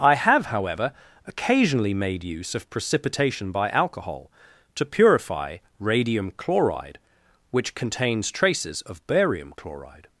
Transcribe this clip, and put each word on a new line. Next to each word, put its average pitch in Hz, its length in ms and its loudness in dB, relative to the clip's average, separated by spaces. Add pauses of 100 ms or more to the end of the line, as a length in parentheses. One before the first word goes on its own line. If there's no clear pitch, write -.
I 143 140 8
have, 214 320 4
however, 101 440 -2 (360)
occasionally 139 640 2
made 95 300 -2
use 85 320 -8
of - 160 -8
precipitation 131 800 -2
by 98 180 -2
alcohol 90 600 -4 (440)
to - 100 -2
purify 92 720 2 (220)
radium 110 580 0
chloride 92 600 -2 (540)
which 123 240 -2
contains 117 560 -2
traces 156 500 -2
of - 260 -16
barium 107 480 0
chloride. 71 520 -16 (120)